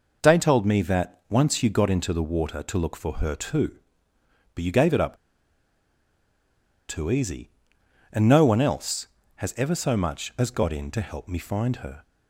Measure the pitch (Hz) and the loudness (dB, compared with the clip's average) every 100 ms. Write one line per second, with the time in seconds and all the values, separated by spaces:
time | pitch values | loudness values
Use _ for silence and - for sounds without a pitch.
0 | _ _ 151 170 160 127 104 104 87 92 | _ _ 6 6 4 4 4 0 2 0
1 | 87 _ _ 113 151 - 117 98 101 92 | -2 _ _ 0 2 0 0 2 2 0
2 | 92 82 78 82 78 76 - 95 82 - | -2 -4 -2 -2 -4 -6 -6 -4 -4 -6
3 | 82 - 80 76 - 151 98 - _ _ | -8 -4 -4 -4 -4 -2 -2 -6 _ _
4 | _ _ _ _ _ - 87 123 165 131 | _ _ _ _ _ -6 0 2 2 2
5 | 76 - _ _ _ _ _ _ _ _ | -2 -6 _ _ _ _ _ _ _ _
6 | _ _ _ _ _ _ _ _ - - | _ _ _ _ _ _ _ _ -14 -8
7 | 78 131 113 65 - _ _ _ _ _ | -2 -2 -4 -8 -16 _ _ _ _ _
8 | _ 110 107 147 147 107 143 76 - - | _ 2 6 6 6 4 0 -2 -6 -10
9 | - _ _ _ 95 - 143 175 147 113 | -10 _ _ _ -10 -4 -4 -2 -2 -2
10 | 85 71 - - 120 - 87 76 71 113 | -2 -6 -12 -4 -4 -2 -2 -4 -6 -8
11 | 95 76 - 87 - 101 120 123 69 71 | -8 -10 -8 -8 -6 -4 -4 -4 -10 -16
12 | _ _ | _ _